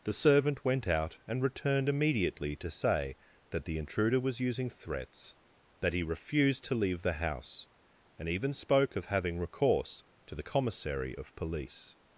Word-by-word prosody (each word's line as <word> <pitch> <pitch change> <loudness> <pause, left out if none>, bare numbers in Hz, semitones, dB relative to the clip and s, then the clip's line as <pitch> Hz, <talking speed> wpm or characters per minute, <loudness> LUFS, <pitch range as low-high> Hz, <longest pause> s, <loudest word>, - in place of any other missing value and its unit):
The 105 - -1
servant 145 +3 +5
went 130 -3 +2
out 80 -2 0
and 125 +4 -2
returned 135 0 +1
immediately 140 - +1
to - - -7
say 70 -2 +1 0.4
that - - -3
the 80 - -3
intruder 105 - +2
was 130 -1 -2
using 125 0 -1
threats, - - -8 0.4
that 85 - +1
he 90 0 +1
refused 135 - +2
to 135 - 0
leave 90 -6 0
the 90 - +2
house, 75 -5 -4 0.5
and 80 - -7
even 95 +12 0
spoke 135 -1 +3
of 100 -3 -3
having 90 -3 0
recourse 85 - +1 0.2
to - - -12
the - - -7
commissary 65 -2 -1
of - - -12
police. 80 -4 -6
105 Hz, 165 wpm, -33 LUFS, 80-135 Hz, 0.5 s, servant